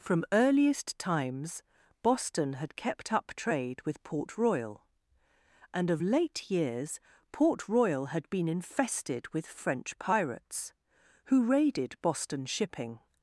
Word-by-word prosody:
From 170 -4 +1
earliest 275 +6 +5
times 150 -2 -2 0.4
Boston 175 - +2
had 145 +2 -8
kept - - -4
up - - 0
trade 125 0 -2
with 155 -1 -4
Port 150 -2 -6
Royal, 170 - 0 0.9
and 180 0 +1
of 165 -1 +1
late 295 - +1
years 150 -6 -1 0.3
Port 310 +1 +3
Royal 195 - +3
had 155 +1 -4
been 180 -4 0
infested 170 - -2
with 160 0 -3
French - - -4
pirates, - - -1 0.5
who 265 -2 +5
raided 270 - +2
Boston 145 -4 -1
shipping. 125 - -4
170 Hz, 120 wpm, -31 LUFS, -, 0.9 s, earliest